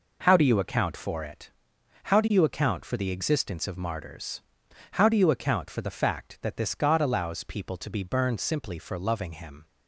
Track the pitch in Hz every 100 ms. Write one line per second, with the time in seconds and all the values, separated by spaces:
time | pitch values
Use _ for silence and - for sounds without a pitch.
0 | _ _ - 180 143 107 92 120 90 -
1 | - 82 76 - - _ _ _ _ _
2 | - 208 220 202 156 - 139 87 - 107
3 | 95 92 - 147 - 85 - 90 87 80
4 | 71 - - - _ _ _ - - -
5 | 214 214 180 131 143 107 76 - 95 -
6 | 123 80 - - 110 - 107 - 147 160
7 | 139 110 85 85 - 107 - 92 - 101
8 | 92 131 127 113 - 156 - 85 - 92
9 | 98 110 90 80 80 71 76 _